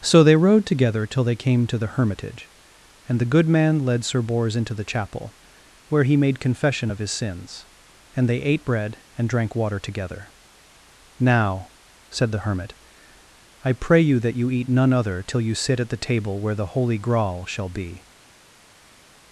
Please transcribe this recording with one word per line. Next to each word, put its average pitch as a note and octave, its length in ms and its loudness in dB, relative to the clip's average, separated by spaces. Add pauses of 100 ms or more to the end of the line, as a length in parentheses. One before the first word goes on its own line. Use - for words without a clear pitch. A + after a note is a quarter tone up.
So E3 220 6
they D#3 120 8
rode G3+ 300 4
together A2+ 400 0
till C3 180 -2
they A#2 120 0
came A#2+ 320 2
to B2 100 -2
the A2 100 -4
hermitage, A2+ 640 -4 (580)
and A#2+ 120 -2
the A#2+ 60 0
good D#3 220 2
man D#3 380 4
led A#2+ 180 0
Sir B2 200 -2
Bors A2+ 320 -2
into A#2 180 -2
the G#2 100 -8
chapel, - 520 -8 (540)
where D3+ 140 2
he C#3+ 140 4
made C#3 220 2
confession B2 500 -2
of G#2 120 -4
his G#2 120 -6
sins, F#2+ 560 -10 (480)
and B2+ 140 2
they A#2+ 120 -2
ate C#3+ 240 -2
bread A2 360 -4 (180)
and A#2 100 -2
drank A2+ 280 -2
water G#2 240 -2
together. G2 540 -10 (880)
"Now," A2 520 2 (400)
said A#2 200 -2
the G2+ 140 -4
hermit, F#2 300 -4 (920)
"I C3 80 0
pray E3 280 4
you C#3+ 180 2
that A#2 160 -2
you A#2+ 160 -2
eat B2+ 180 -2
none C3 240 4
other G#2 300 -2
till A#2+ 180 -2
you A2 140 -2
sit B2+ 240 -2
at A#2 100 -4
the A#2+ 80 -6
table G#2 440 -4
where G#2+ 140 -2
the G2+ 180 -6
Holy A#2+ 260 0
Graal G2+ 480 -2
shall F#2+ 220 -8
be." F2+ 360 -10 (1300)